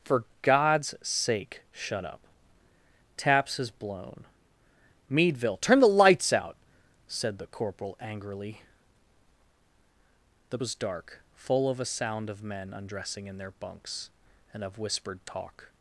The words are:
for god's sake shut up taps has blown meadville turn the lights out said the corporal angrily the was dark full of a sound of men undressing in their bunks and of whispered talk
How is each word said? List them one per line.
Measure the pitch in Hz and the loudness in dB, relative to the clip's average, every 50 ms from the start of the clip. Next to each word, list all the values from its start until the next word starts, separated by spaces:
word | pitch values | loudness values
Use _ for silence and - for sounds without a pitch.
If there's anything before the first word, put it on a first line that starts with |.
for | _ - 143 123 113 _ _ _ | _ 2 2 2 2 _ _ _
god's | - 139 131 139 147 156 156 156 147 - - - - | 4 6 6 6 6 4 4 2 0 -4 -12 -10 -8
sake | - - - - - 113 104 85 _ - - _ _ | -4 -4 -2 0 0 0 -2 -2 _ -16 -20 _ _
shut | _ - - - 110 98 90 | _ -12 -8 -6 -6 -6 -6
up | 78 - - _ _ _ _ _ _ _ _ _ _ _ _ _ _ _ _ _ _ _ | -8 -12 -14 _ _ _ _ _ _ _ _ _ _ _ _ _ _ _ _ _ _ _
taps | - - 143 139 139 139 - - | 0 4 6 6 6 4 0 -6
has | - 131 117 | -6 -6 -8
blown | - _ 107 101 98 90 - - - - - - _ _ _ _ _ _ _ _ _ _ _ _ _ _ _ _ | -8 _ -8 -8 -8 -8 -10 -14 -16 -18 -20 -20 _ _ _ _ _ _ _ _ _ _ _ _ _ _ _ _
meadville | 131 151 170 175 147 120 120 113 95 | 2 4 4 4 2 0 -2 -2 -2
turn | - - - 247 277 | -2 4 4 6 8
the | 262 | 8
lights | 214 196 196 196 190 185 - - - 123 | 8 8 8 8 8 8 6 4 0 0
out | 104 82 80 - _ _ _ _ _ _ _ _ _ _ | 0 0 -4 -14 _ _ _ _ _ _ _ _ _ _
said | _ - - - 113 101 | _ -8 -6 -4 -4 -6
the | 98 117 | -6 -12
corporal | _ - - 117 101 92 - 104 98 92 _ | _ -6 -6 -6 -6 -6 -8 -10 -10 -10 _
angrily | 120 110 110 104 98 101 98 98 101 107 110 - - _ _ _ _ _ _ _ _ _ _ _ _ _ _ _ _ _ _ _ _ _ _ _ _ _ _ _ _ _ _ _ _ _ _ _ _ _ | -10 -10 -10 -10 -10 -10 -10 -10 -10 -10 -12 -14 -20 _ _ _ _ _ _ _ _ _ _ _ _ _ _ _ _ _ _ _ _ _ _ _ _ _ _ _ _ _ _ _ _ _ _ _ _ _
the | - 117 | -6 -6
was | 127 113 - | -4 -6 -4
dark | _ 120 101 90 82 - - - - _ _ _ | _ -4 -4 -4 -6 -10 -14 -20 -20 _ _ _
full | _ - - 131 131 135 135 | _ -2 0 2 2 2 0
of | 131 127 | -2 -2
a | 127 | -6
sound | - - - 127 113 110 110 110 104 | -6 -4 -4 -4 -4 -4 -4 -6 -6
of | 104 101 107 | -8 -10 -10
men | 107 101 98 95 95 104 | -10 -8 -8 -10 -10 -12
undressing | 101 101 98 104 98 92 - - 104 98 | -12 -12 -10 -10 -10 -10 -10 -10 -10 -12
in | 98 95 95 | -12 -12 -12
their | 95 95 | -12 -14
bunks | - _ 92 92 90 87 - - - - - - _ _ _ _ _ _ _ _ - | -12 _ -12 -12 -12 -14 -14 -12 -12 -12 -12 -16 _ _ _ _ _ _ _ _ -10
and | 110 101 | -8 -8
of | 95 98 110 | -8 -6 -6
whispered | 107 101 - - _ 101 95 92 _ | -4 -4 -4 -4 _ -8 -10 -10 _
talk | - - 95 92 90 _ - - - _ _ | -10 -10 -10 -10 -10 _ -20 -20 -20 _ _